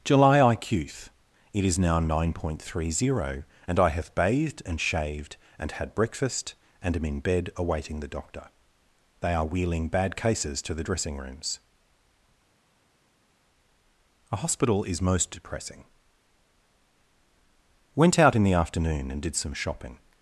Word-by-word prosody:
July 140 0 +8
IQth. 120 -5 +2 0.4
It 100 -2 0
is 95 -1 +3
now 85 -3 +3
nine 80 0 0
point 80 -1 -7
three 80 0 -5
zero, 80 - -1 0.2
and 90 +1 +2
I 90 - +7
have 80 - -6
bathed 130 - +1
and 85 -4 -6
shaved 75 -1 -2 0.2
and - - -7
had - - -7
breakfast, - - -2 0.3
and 85 -1 -2
am 85 -2 -3
in 70 -2 -4
bed 90 +3 -1
awaiting 80 -3 -3
the 75 - -8
doctor. - - -12 0.7
They 85 - -1
are 80 -2 +1
wheeling 85 -1 -2
bad 95 +2 0
cases 90 - -1
to - - -6
the - - -6
dressing 70 - -3
rooms. 65 +2 -6 2.7
A - - -2
hospital 130 -11 +1
is 95 0 -4
most 90 -2 +2
depressing. - - -11 2.1
Went 170 +4 +7
out 145 -8 +8
in 105 - +5
the 95 -2 +4
afternoon 80 -5 -1
and 75 +2 -7
did - - -5
some - - -1
shopping. - - -7
85 Hz, 140 wpm, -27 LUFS, 80-100 Hz, 2.7 s, July